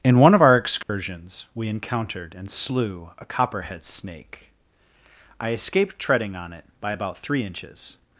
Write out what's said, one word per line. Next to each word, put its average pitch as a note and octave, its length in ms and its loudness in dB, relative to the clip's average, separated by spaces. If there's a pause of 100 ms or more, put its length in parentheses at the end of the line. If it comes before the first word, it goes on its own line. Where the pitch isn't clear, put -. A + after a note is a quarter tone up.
In B2+ 140 6
one D3 160 10
of F#3+ 100 8
our C3 140 10
excursions F#2 1000 -4
we A2+ 120 -6
encountered G#2+ 720 -6
and G2 140 -10
slew G2 680 -4
a - 80 -16
copperhead F#2 580 -4
snake. - 680 -14 (880)
I A#2 140 -4
escaped F#3+ 440 -2
treading A2 380 0
on F2 180 -12
it E2+ 120 -18 (140)
by G#2 120 -4
about F#2+ 280 -6
three C#3+ 240 -4
inches. E2+ 540 -12 (240)